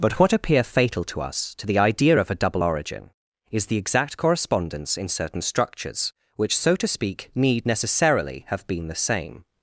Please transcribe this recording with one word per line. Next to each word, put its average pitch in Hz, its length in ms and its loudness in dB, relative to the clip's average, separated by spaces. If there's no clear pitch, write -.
But - 180 0
what 185 140 6
appear 156 300 2
fatal 123 400 0
to - 180 -8
us - 380 -8
to - 80 -8
the 101 100 2
idea 113 400 4
of 101 160 2
a 95 40 0
double 90 280 0
origin 73 480 -2
is 107 140 -2
the 107 140 0
exact 127 400 0
correspondence 87 760 0
in 92 140 -6
certain 85 320 -4
structures, - 720 -2
which, 107 200 0
so 175 220 2
to 226 100 -2
speak, - 480 -4
need 123 320 2
necessarily 110 840 0
have - 180 -6
been 85 220 -4
the 80 80 -8
same. - 480 -4